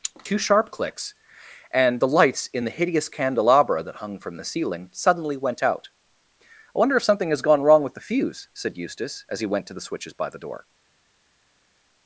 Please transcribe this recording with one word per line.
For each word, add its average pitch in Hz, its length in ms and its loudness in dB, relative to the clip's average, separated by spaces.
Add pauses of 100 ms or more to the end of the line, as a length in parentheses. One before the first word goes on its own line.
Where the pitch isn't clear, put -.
(240)
Two 202 160 -4
sharp 208 320 2
clicks - 420 -8 (560)
and 123 300 2
the 131 80 2
lights 143 460 4
in 117 120 -2
the 113 80 -4
hideous 165 380 -2
candelabra 120 760 2
that 82 140 -12
hung 104 200 -10
from 87 200 -12
the - 80 -14
ceiling 90 480 -6
suddenly 170 420 0
went 131 260 -4
out. - 280 -2 (520)
"I - 380 -10
wonder 277 160 2
if - 80 2
something 196 280 0
has 135 100 0
gone 147 220 4
wrong 151 200 8
with 131 120 -6
the - 120 -18
fuse," 208 460 -2
said - 240 -8
Eustace, - 520 -10
as 101 120 -6
he 110 40 -2
went 98 220 -2
to 101 60 -16
the 92 80 -12
switches 80 320 -12
by 76 160 -4
the 73 100 -14
door. 69 280 -12 (1400)